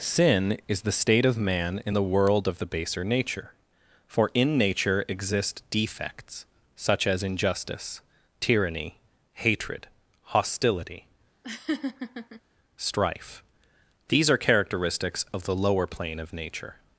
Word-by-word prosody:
Sin 110 - +4
is 105 -3 -2
the 105 -2 0
state 120 +3 +5
of 130 -3 +2
man 95 -1 -1
in 105 - -2
the 100 -2 +1
world 100 +1 +4
of 90 -2 -2
the - - -4
baser 85 +2 -3
nature, 120 +6 -2 0.5
for - - +1
in 135 +4 +3
nature 95 -2 +2
exist 100 +1 -2
defects 110 +1 -4 0.3
such - - +1
as 95 -2 +1
injustice, 95 -3 -3 0.4
tyranny, 85 -9 0 0.3
hatred, 110 -2 -1 0.4
hostility, - - 0 1.7
strife: - - -3 0.7
these - - +5
are - - +7
characteristics - - +1
of 95 -4 -6
the 95 -1 -1
lower 95 -2 +2
plane 80 -3 -7
of 80 +1 -10
nature. 80 -1 -8
100 Hz, 120 wpm, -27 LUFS, 90-105 Hz, 1.7 s, are